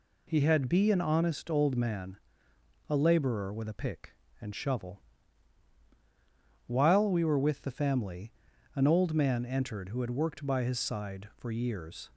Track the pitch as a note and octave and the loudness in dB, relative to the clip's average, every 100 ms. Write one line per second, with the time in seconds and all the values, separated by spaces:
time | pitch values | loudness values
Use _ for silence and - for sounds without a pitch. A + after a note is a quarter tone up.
0 | _ _ - D#3 D3 D#3 C3 F3 G#3 F#3+ | _ _ -4 0 4 2 2 2 4 2
1 | D#3+ D#3+ E3+ D#3 - D3+ D3 B2 A#2 G2+ | 2 2 2 -2 -2 0 2 2 0 -2
2 | F#2 G2+ _ _ _ _ _ _ - D3 | -8 -12 _ _ _ _ _ _ -2 0
3 | D#3 E3+ C3+ A2 G2 G#2+ G#2+ - C3+ E2+ | 4 2 2 -2 -4 -6 -8 -6 -6 -6
4 | - _ _ - G#2 - C#3+ B2 F2+ F#2+ | -14 _ _ -12 -10 -6 -4 -4 -6 -14
5 | - _ _ _ _ _ _ _ _ _ | -20 _ _ _ _ _ _ _ _ _
6 | _ _ _ _ _ _ - B2 D3 G3 | _ _ _ _ _ _ -4 2 4 4
7 | G#3+ F3 E3 C#3+ D3 C#3+ C3+ - C#3+ C3+ | 4 2 2 2 2 0 -6 -2 0 2
8 | G2+ F2+ G#2 _ _ _ _ C#3 C#3 F3 | -2 -8 -12 _ _ _ _ 2 4 4
9 | F3+ D#3 C#3 A#2+ A#2+ C3 C3 G#2+ F#2 A#2+ | 2 2 2 0 0 -2 -2 -4 -6 -4
10 | A#2+ B2 D#3+ - C#3 C3 B2 B2 - A2 | -2 -2 -2 -4 -4 -2 0 -2 -4 -4
11 | G2+ G2 G2+ _ B2 A2+ B2 G2+ D#2+ - | -6 -8 -12 _ -6 -2 -2 -4 -8 -14
12 | - | -16